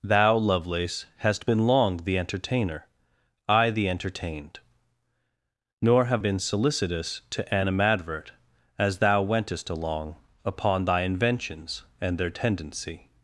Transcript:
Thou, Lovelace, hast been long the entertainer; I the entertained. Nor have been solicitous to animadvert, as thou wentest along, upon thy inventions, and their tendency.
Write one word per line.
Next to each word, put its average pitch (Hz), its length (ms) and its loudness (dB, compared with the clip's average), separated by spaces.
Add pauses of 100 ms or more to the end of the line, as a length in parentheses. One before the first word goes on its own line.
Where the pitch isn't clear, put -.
Thou, 104 320 6
Lovelace, 87 680 0 (120)
hast 107 300 0
been 110 220 4
long 117 320 4
the 92 180 -2
entertainer; 92 720 -2 (640)
I 113 220 4
the 104 180 0
entertained. 85 720 -6 (1200)
Nor 120 220 6
have 120 180 0
been 101 220 0
solicitous 101 920 -2
to - 140 -4 (100)
animadvert, 95 800 0 (460)
as 101 200 0
thou 101 240 4
wentest 104 480 -4
along, 80 460 -4 (280)
upon 95 420 0
thy 90 160 2
inventions, 92 840 -4 (180)
and 90 160 -2
their 87 120 -2
tendency. 82 800 -6 (140)